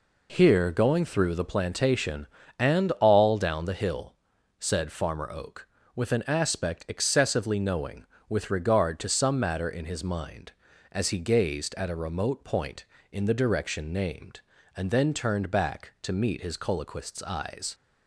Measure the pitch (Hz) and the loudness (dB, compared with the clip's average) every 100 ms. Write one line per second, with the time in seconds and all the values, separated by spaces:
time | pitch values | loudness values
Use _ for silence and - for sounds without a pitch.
0 | _ _ _ - 180 95 87 87 117 165 | _ _ _ 4 6 6 4 2 2 2
1 | 170 101 90 82 82 104 90 87 131 127 | 0 2 2 2 -2 0 -2 0 2 2
2 | - 73 73 - - - 127 170 190 - | -2 -6 -10 -18 -20 0 2 2 0 4
3 | 110 101 107 110 90 78 87 92 95 65 | 8 8 8 4 0 -2 -4 -2 -2 -4
4 | - _ _ _ _ _ - 92 78 - | -8 _ _ _ _ _ -2 -2 -2 -4
5 | 87 78 71 80 - - - _ _ - | -4 -2 -6 -10 -12 -16 -20 _ _ -8
6 | 120 120 120 156 160 - 87 87 - - | -2 -2 0 -2 -2 -2 -4 -6 -10 -4
7 | - 147 135 127 107 104 98 87 67 - | 0 2 2 0 0 0 0 0 -4 -10
8 | - _ _ 107 - 95 87 110 82 80 | -20 _ _ -4 0 0 4 4 4 -2
9 | 101 - 135 135 98 80 85 - 80 87 | -4 0 2 2 0 -2 -4 -6 -8 -6
10 | 92 85 71 - - _ _ - _ 95 | -4 -4 -6 -12 -20 _ _ -20 _ -4
11 | - 95 85 117 85 71 - - 92 85 | -2 -2 2 4 4 -2 -8 -6 -6 -4
12 | 82 85 110 139 - 98 71 - - _ | -4 -2 -2 -2 -2 -4 -2 -10 -20 _
13 | _ 101 101 113 127 85 - - 76 92 | _ -4 0 2 2 0 -2 -8 -4 -2
14 | 92 - - - _ _ _ - 95 117 | -4 -6 -14 -20 _ _ _ -6 0 2
15 | 147 147 117 104 90 101 80 - - _ | 2 0 0 0 0 0 0 -4 -16 _
16 | - 92 117 78 87 - - 87 73 78 | -6 -2 -2 -2 -6 -6 -4 -4 -6 -10
17 | - - - 85 - - - - _ _ | -12 -12 -8 -8 -8 -10 -12 -12 _ _